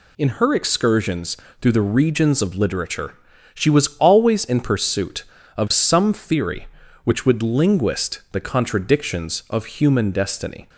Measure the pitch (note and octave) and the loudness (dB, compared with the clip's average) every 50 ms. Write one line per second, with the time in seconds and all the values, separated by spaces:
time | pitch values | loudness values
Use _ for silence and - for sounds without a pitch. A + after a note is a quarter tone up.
0 | _ _ _ - D3+ C3+ A2 - A3+ C#4 D4 F#3 - - - - - A#2 A2 A2+ | _ _ _ -2 -2 -2 0 0 0 0 0 -2 -2 -4 -4 0 2 2 2 2
1 | F#2+ - F2+ F2 F2 - - - - - - _ - B2 A2+ A2+ G#2 G2+ G#2+ B2+ | 0 -2 -6 -6 -8 -10 -12 -14 -16 -20 -18 _ 0 2 2 2 0 2 2 2
2 | D3+ E3 D3+ - D#3+ D3+ C#3+ - G#2 F#2 F#2 F#2+ G2+ F#2 - F#2 E2 - - - | 2 2 2 2 2 2 2 0 -2 -4 0 -2 -2 0 0 -4 -6 -6 -8 -10
3 | D2 C#2+ - _ _ _ _ _ _ - _ - - D#3 D3 D3 C3+ - - - | -10 -12 -12 _ _ _ _ _ _ -20 _ -2 0 4 4 4 2 2 -2 2
4 | D3+ E3+ G3 A3 A3+ A#3 A3 G3+ - - B2 A#2+ - - G#2 F#2 - - - G#2 | 4 6 6 6 6 4 2 0 -2 -2 -2 -2 0 -2 -2 -2 -2 -4 -2 -4
5 | F#2 - - - - - - - - - _ - G#2+ G#2 - - - - E3 E3+ | -4 -4 -8 -14 -14 -14 -20 -20 -20 -12 _ -4 -2 -2 0 -2 0 2 2 2
6 | G3 G#3+ G3+ - - - D#3+ D3+ G#2+ E2+ D2+ - - - - - - - - _ | 2 2 -2 -2 -4 -4 -2 -2 -2 -4 -6 -8 -12 -18 -20 -20 -20 -20 -20 _
7 | _ A#2+ A#2 - - C3 B2 G#2+ A2+ A2+ A#2 C3+ E3 G3 G#3+ F3 A#2+ F#2 - - | _ -2 -2 2 2 2 2 2 0 0 2 2 4 4 2 2 2 -2 -2 -4
8 | - - - - _ _ - G2 - - - B2+ A#2+ - - G2+ F2+ - C#3+ D3 | -8 -8 -10 -14 _ _ -8 -8 -8 -2 -2 -2 -2 0 -2 -4 2 2 0 0
9 | - - - F2 E2 D#2+ - - - _ A2 A2 - - - - D3 D3 C3+ B2 | 0 -6 -6 -6 -6 -6 -10 -10 -8 _ -6 -6 -6 -6 -4 0 2 2 4 2
10 | A2 G2+ F2+ F#2+ G2 - - - F2+ - - D#2 - _ _ | 0 0 0 -2 -4 -4 -6 -8 -8 -10 -10 -14 -20 _ _